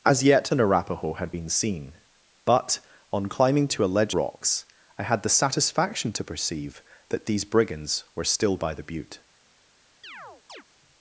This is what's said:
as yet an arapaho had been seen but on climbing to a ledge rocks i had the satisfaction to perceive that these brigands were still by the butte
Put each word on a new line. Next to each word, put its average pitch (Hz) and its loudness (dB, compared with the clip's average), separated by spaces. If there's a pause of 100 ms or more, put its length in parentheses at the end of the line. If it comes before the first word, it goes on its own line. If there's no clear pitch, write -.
as 131 4
yet 139 6
an 147 2
arapaho 90 2
had 85 -6
been 82 -8
seen 80 -4 (540)
but - 2 (320)
on 98 -2
climbing 139 2
to 110 0
a 92 0
ledge 101 2
rocks - -2 (320)
i - -6
had 113 0
the 104 -2
satisfaction 151 0
to - -8
perceive 78 -8 (260)
that - -4
these 107 -2
brigands 78 0 (120)
were 82 -4
still 98 0
by 82 -2
the 78 -10
butte - -10 (1800)